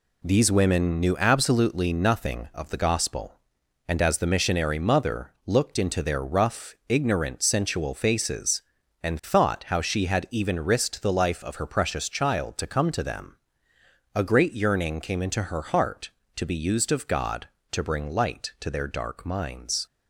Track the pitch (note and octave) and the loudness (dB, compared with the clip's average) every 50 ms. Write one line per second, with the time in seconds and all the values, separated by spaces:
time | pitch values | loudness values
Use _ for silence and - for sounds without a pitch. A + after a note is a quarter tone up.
0 | _ _ _ _ - F2 F#2+ G#2+ A#2 G2 G2 G2 G2 F#2+ F#2 F2 F2 F2 E2+ E2 | _ _ _ _ -2 2 4 4 4 4 4 4 6 6 4 4 2 2 2 2
1 | F2 F2+ F2+ C#2+ F#2 A2+ C3 C#3 C3 - B2+ A#2 A#2 - - F2+ F2+ F2 E2+ E2 | 2 2 2 2 4 4 4 4 4 2 4 4 4 2 2 0 0 0 2 2
2 | F2+ A2 A#2 - - C#2 A#1+ A#1+ A1+ - - - - - - D#2 - E2 E2+ E2 | 4 2 2 2 -2 -6 -6 -6 -10 -12 -12 -12 -8 -8 -4 0 2 2 2 2
3 | - - - C2 G1+ - _ _ _ _ _ _ _ _ _ _ _ - E2+ D#2+ | 0 -4 -4 -8 -8 -8 _ _ _ _ _ _ _ _ _ _ _ -2 0 2
4 | E2+ E2 E2 - F2+ F2 F#2+ F2+ - - F2+ E2+ D#2+ D2+ D2+ D#2 E2 G#2 C3+ D3+ | 2 2 2 2 0 0 2 2 2 2 2 2 2 0 0 0 2 2 2 2
5 | - D2 A1+ A#1+ - - _ _ _ - F#2+ B2+ - - _ - F#2+ F2+ - F#2+ | 2 0 -4 -4 -8 -12 _ _ _ 2 2 2 2 2 _ -2 0 0 -2 -2
6 | D2+ D#2 D2 C2+ C2+ C2+ D2+ F#2+ G#2+ A#2+ - - - - - _ _ - A2+ D3 | -2 0 -2 -2 -2 0 2 2 2 2 0 -8 -16 -18 -20 _ _ 0 0 2
7 | D3 A#2+ G#2 F2 D#2 C2 B1+ - - - - G#2 G2+ - - F2+ D#2 C#2 C#2 - | 2 2 2 2 0 -2 -4 -2 0 0 2 2 0 0 -2 -2 -4 -4 -4 0
8 | - A2 A2+ A2 - - C#2 A#1 - - - - _ _ _ _ _ _ _ _ | 0 0 0 0 -2 -4 -6 -4 -4 -4 -4 -4 _ _ _ _ _ _ _ _
9 | - E2 E2 D#2+ - - - G3 D#3 C#2 A1+ - - - F#2+ E2+ D#2+ - - A2 | -4 -4 -4 -4 -2 2 4 4 4 4 0 -6 -4 -2 -2 0 0 0 0 0
10 | F#2+ F2 F#2+ F#2 - - - A2 G2+ G2 F2+ E2+ D2+ F2 A2+ B2 - - - - | 0 2 0 0 -2 -2 -4 -2 -2 0 -2 -2 2 0 2 2 0 -4 -6 -2
11 | - G2+ F#2 F#2 F2+ F2+ F2 - - - - - F#2+ - - G#2+ F2 - - D2+ | 0 0 2 4 2 2 0 -4 -8 -12 -8 -8 -10 -2 0 0 0 0 -2 -6
12 | - - - - C#3 C#3+ A#2+ E2+ C2+ A1+ - - - - - C3 D#3 E3+ D3+ - | -6 -6 -4 -2 -2 0 0 -2 -4 -6 -6 -8 -10 -2 0 0 0 0 0 -2
13 | - C2 - - F#2+ - - _ _ _ _ _ _ _ _ _ _ _ _ _ | -4 -4 -6 -8 -10 -14 -20 _ _ _ _ _ _ _ _ _ _ _ _ _
14 | _ _ _ G#2+ G2+ F2 G#2+ B2 F3 F3+ - A2 G#2 G#2 G2+ F#2+ E2+ D#2+ D#2 D#2 | _ _ _ -2 2 4 4 4 4 4 0 0 2 2 2 2 0 -2 -4 -6
15 | - - G2 F2+ F#2 F#2+ - A2 G2 - F2 D#2+ - - - F3+ - - - _ | -4 -4 -2 -2 -2 -2 -2 -4 -4 -4 -6 -6 -4 0 2 2 2 2 -2 _
16 | - - _ _ _ _ _ - - D#2 F2+ D#2 D#2 F2+ G#2+ A2+ - - D#3 C3+ | -16 -18 _ _ _ _ _ -6 -4 -4 -4 -2 0 0 0 0 0 0 -2 -4
17 | - - E2+ C#2 B1 A1 A1+ A1+ - - _ _ _ _ - - D#2+ D#2+ D#2 D2 | 0 -2 -2 0 0 -2 -4 -6 -10 -18 _ _ _ _ -6 -4 -2 -2 -2 -2
18 | D2 D2+ D2+ G#2+ A#2+ E2 - - - - - _ - D#2+ C#2 D2 C#2+ C#2+ - C#2 | -2 -2 0 0 0 0 -2 -8 -12 -14 -12 _ -8 -6 -4 -4 -4 -4 -4 -6
19 | A#1 A#1 - - - D#2+ F2+ G2 F2 C#2 B1 B1 B1 - - - - _ _ _ | -6 -6 -10 -10 -8 -6 -4 -4 -4 -6 -8 -12 -8 -6 -6 -6 -6 _ _ _
20 | _ | _